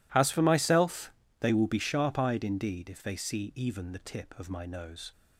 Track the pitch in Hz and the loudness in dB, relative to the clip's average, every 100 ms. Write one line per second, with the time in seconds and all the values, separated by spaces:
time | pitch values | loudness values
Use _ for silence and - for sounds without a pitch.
0 | _ 131 139 - 160 160 - 165 175 - | _ 2 4 4 6 6 6 4 4 -2
1 | - _ _ _ 117 110 110 107 - 147 | -14 _ _ _ 2 4 2 0 0 0
2 | 147 139 127 117 104 98 107 90 87 92 | 0 0 0 0 -2 -2 -4 -6 -10 -10
3 | 104 95 - 110 101 - 127 101 90 90 | -8 -6 -4 -4 -6 -4 -6 -4 -8 -10
4 | - 110 - - 90 87 87 90 82 82 | -10 -12 -12 -14 -10 -8 -8 -10 -10 -14
5 | - _ _ | -16 _ _